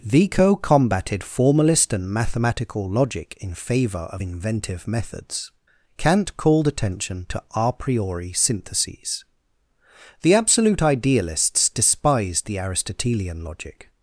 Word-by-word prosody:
Vico 185 - +4
combated 105 - +1
formalist 150 +4 +3
and 95 -3 -4
mathematical 115 -1 -3
logic 125 +4 -3
in 95 -4 -10
favour 100 -4 -3
of 100 0 -9
inventive 95 +1 -7
methods. 110 -1 -7 0.5
Kant 180 +5 +1
called 155 -1 +3
attention 95 -7 -5
to - - -7
a 115 +3 +1
priori 95 -10 -5
syntheses. 95 +2 -1 1.0
The 170 +5 +5
absolute 220 -4 +4
idealists 125 - +3
despised 100 - +2
the 100 -3 -6
Aristotelian 95 -1 -4
logic. 80 0 -15
110 Hz, 105 wpm, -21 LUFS, 95-140 Hz, 1.0 s, The